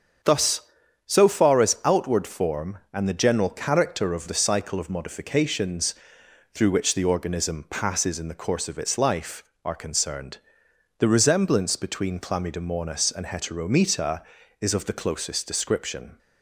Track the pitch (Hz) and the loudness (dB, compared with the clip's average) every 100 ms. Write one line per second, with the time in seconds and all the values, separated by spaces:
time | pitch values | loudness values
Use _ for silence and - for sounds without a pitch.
0 | _ _ - 147 - - _ _ _ _ | _ _ 2 4 2 -2 _ _ _ _
1 | - - 202 - 156 131 110 - 139 185 | 0 6 6 8 6 8 4 2 2 2
2 | - 110 85 - 87 76 82 101 _ 98 | 4 0 0 -2 -2 -2 -6 -12 _ -2
3 | 98 90 120 117 92 - - 151 170 - | -2 4 4 4 0 -2 0 2 2 -2
4 | 95 85 85 92 - 104 - 95 85 90 | -2 -2 -4 -2 0 0 -2 -8 -4 -6
5 | 80 - - 147 151 - 95 87 - - | -6 -12 -2 0 0 -2 -4 -2 -4 -6
6 | - - - - _ - 107 92 - - | -20 -20 -20 -20 _ 2 4 4 2 0
7 | 90 87 87 87 85 80 - - 104 92 | 2 2 0 -4 -4 -6 -8 -2 -2 0
8 | 95 82 82 82 - 87 - 76 80 - | -4 -4 -8 -8 -4 -4 -4 -6 -6 0
9 | 131 87 - - _ _ 87 82 80 78 | 0 0 -6 -16 _ _ -8 -8 -4 -4
10 | 82 71 67 - _ _ _ _ _ _ | -4 -6 -12 -18 _ _ _ _ _ _
11 | 117 113 135 180 190 120 90 - 95 - | 4 6 4 4 4 2 2 -4 -6 -4
12 | 95 90 - 92 90 87 87 85 82 76 | -4 -4 -4 -4 -4 -6 -6 -4 -6 -2
13 | - - 87 87 - 85 82 143 190 - | -4 -4 -8 -8 -6 -6 0 2 2 0
14 | 78 80 - - _ _ 104 98 - - | -2 -4 -10 -20 _ _ -2 -2 -4 -4
15 | 92 78 - - - - - 113 - 64 | -4 -4 -6 -8 -6 -6 -2 -4 -4 -10
16 | 65 - _ _ | -14 -20 _ _